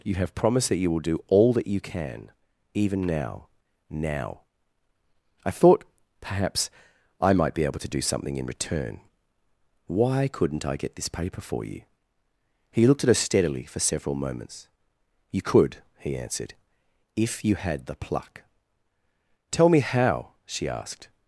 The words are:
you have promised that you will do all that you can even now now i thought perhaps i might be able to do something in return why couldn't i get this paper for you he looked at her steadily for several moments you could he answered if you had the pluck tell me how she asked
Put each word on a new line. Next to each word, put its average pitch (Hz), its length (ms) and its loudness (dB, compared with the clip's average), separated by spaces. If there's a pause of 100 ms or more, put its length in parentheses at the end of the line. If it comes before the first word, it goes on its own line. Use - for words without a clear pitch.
you 95 120 -2
have 92 200 -4
promised 123 340 0
that 90 100 0
you 92 100 0
will 82 100 0
do 80 280 -4
all 110 260 6
that 117 140 -2
you 101 120 -4
can 60 520 -10 (420)
even 98 280 0
now 71 460 -4 (460)
now 73 460 -6 (1040)
i 180 80 0
thought - 320 6 (380)
perhaps - 480 -4 (500)
i 95 140 4
might 82 200 2
be 78 120 0
able 69 160 -4
to - 80 -10
do 69 100 -4
something 64 380 -4
in 64 80 -6
return 62 560 -6 (840)
why 131 440 0
couldn't 76 360 -2
i 71 120 -2
get - 200 -8
this - 140 -10
paper - 320 -8
for 57 240 -8
you 50 160 -12 (880)
he 117 160 4
looked 139 160 4
at 139 60 4
her - 160 4
steadily 73 400 0
for - 140 -12
several 73 360 -4
moments 65 540 -8 (640)
you 95 100 -2
could 78 380 4 (200)
he 69 180 -6
answered 62 360 -10 (640)
if 113 260 -2
you 107 120 2
had 76 320 -4
the 73 80 -10
pluck - 480 -8 (1080)
tell 170 180 6
me 160 120 8
how 117 540 0 (100)
she - 240 -6
asked - 400 -10 (180)